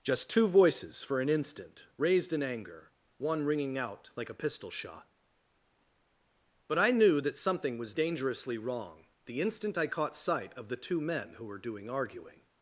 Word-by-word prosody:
Just - - +2
two 225 -1 +5
voices 185 -5 +4
for 135 -1 -2
an 130 - -1
instant, 150 -2 -1
raised 180 -1 +2
in 155 - -1
anger, 125 -7 -8 0.3
one 150 +2 -2
ringing 145 -3 -1
out 125 -3 -7
like - - -8
a - - -10
pistol - - -3
shot. - - -8 1.6
But - - -1
I 245 - +6
knew 215 -11 +6
that 145 +1 -3
something 180 -10 +2
was 115 -3 -5
dangerously 135 -6 -2
wrong 110 -9 -8 0.2
the 125 +5 -5
instant 215 0 +2
I 160 -3 0
caught 150 -1 -3
sight 155 +2 +2
of 120 - -14
the 125 - -5
two 165 +5 -3
men 155 -3 -5
who 115 - -15
were 100 -2 -11
doing 110 0 -10
arguing. 130 -4 -7
145 Hz, 175 wpm, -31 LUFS, 120-165 Hz, 1.6 s, I